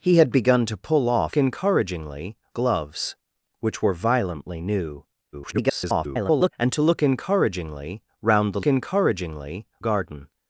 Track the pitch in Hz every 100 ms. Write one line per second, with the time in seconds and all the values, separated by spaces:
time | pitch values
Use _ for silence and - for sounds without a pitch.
0 | 180 170 139 127 113 123 113 107 - 156
1 | 120 120 80 151 135 - 196 175 95 85
2 | 76 71 90 - _ - 123 92 76 -
3 | - - _ _ _ _ 113 - 104 87
4 | 110 123 95 78 85 85 90 104 82 73
5 | _ _ _ 73 69 82 - - 87 90
6 | 76 67 127 147 175 - 123 - 151 170
7 | 143 127 - 202 127 90 80 73 73 104
8 | _ _ 107 107 104 98 143 135 - 196
9 | 170 92 87 76 71 87 - _ 113 104
10 | 82 73 69 _